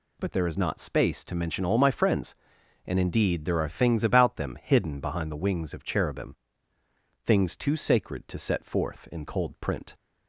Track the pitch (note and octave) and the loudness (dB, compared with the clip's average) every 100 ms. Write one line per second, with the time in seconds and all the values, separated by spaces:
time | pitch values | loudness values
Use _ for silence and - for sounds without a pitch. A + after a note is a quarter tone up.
0 | _ _ F#2 F#2+ F2 D#2+ F2 - - D3+ | _ _ -4 0 0 2 -2 -2 -2 0
1 | G#2+ D#2 - E2+ E2+ - F2+ A2+ C#3 - | 0 0 -4 -2 -2 -2 0 2 2 2
2 | F#3+ F2+ A#1+ - _ _ _ _ - F#2 | 0 0 -2 -12 _ _ _ _ -2 0
3 | F2+ A2+ G2+ F2 D2+ E2+ D#2 - B2 A2+ | 2 4 2 2 0 0 0 2 2 4
4 | G#2+ B2+ B2 - C#2 B1 - C3 F2+ C#2+ | 4 4 4 2 -6 -8 2 2 2 -4
5 | C#2+ E2 D#2+ D2+ G2 F2+ D#2 D2 - G#2+ | -4 -4 -4 -2 -2 -2 -4 -8 -4 -2
6 | E2 C2 A1 - _ _ _ _ _ _ | -2 -4 -12 -14 _ _ _ _ _ _
7 | _ _ - G#2 F#2 - - D#3 - A#2+ | _ _ 2 4 4 0 -2 -2 2 0
8 | - C2 - D#2+ - - - G2+ D2 - | 0 -10 -8 -6 -2 -2 -2 -2 -2 -6
9 | - D#2+ D2 F#2+ D#2+ C#2 - D#2+ - - | -12 -10 -6 -4 -4 -4 -4 -4 -8 -20
10 | _ _ | _ _